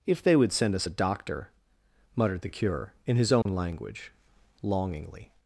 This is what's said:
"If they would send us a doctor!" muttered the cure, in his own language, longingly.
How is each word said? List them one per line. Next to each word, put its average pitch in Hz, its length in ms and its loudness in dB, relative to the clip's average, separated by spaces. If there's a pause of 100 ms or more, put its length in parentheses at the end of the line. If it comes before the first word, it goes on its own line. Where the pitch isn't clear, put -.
"If 180 160 0
they 175 120 6
would 123 160 6
send 107 220 0
us 92 140 -2
a 90 40 -4
doctor!" 92 600 -4 (680)
muttered 98 280 0
the - 60 -8
cure, 85 440 -4 (120)
in 120 120 2
his 120 160 2
own 117 160 2
language, 87 640 -6 (480)
longingly. 92 720 -6 (120)